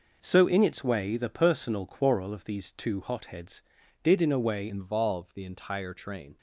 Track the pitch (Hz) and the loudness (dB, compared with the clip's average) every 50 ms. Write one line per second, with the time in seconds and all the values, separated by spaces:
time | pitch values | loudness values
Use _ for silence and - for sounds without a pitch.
0 | _ _ _ _ - - - 185 185 - - 196 220 160 139 - - 127 120 107 | _ _ _ _ -6 4 6 6 6 6 6 4 4 4 2 -2 -2 0 0 0
1 | 95 98 110 117 120 113 _ - 160 175 160 - - 123 110 101 95 - - - | 0 -2 -2 -2 -4 -6 _ 4 4 4 4 2 -2 -4 -4 -4 -4 -8 -4 0
2 | 135 139 127 98 92 98 104 101 - - 104 101 95 - _ - - 120 101 95 | 2 2 2 2 -2 -6 -8 -8 -8 -8 -6 -6 -8 -10 _ -6 -4 -4 -4 -4
3 | - - 123 113 - - - 87 87 - - - _ _ _ _ _ _ _ _ | -4 -6 -8 -8 -8 -12 -12 -14 -12 -14 -18 -20 _ _ _ _ _ _ _ _
4 | _ 160 185 185 170 151 143 131 113 113 107 101 101 110 101 98 92 92 104 110 | _ 4 4 4 4 2 2 0 0 0 -2 -2 -6 -6 -8 -10 -8 -4 -2 0
5 | 113 107 95 87 87 _ _ 98 95 92 92 - - - 101 98 95 90 90 - | 0 0 0 -4 -6 _ _ -12 -12 -12 -12 -14 -8 -8 -8 -6 -6 -8 -12 -12
6 | - 101 101 92 73 71 69 _ | -10 -10 -10 -10 -12 -16 -20 _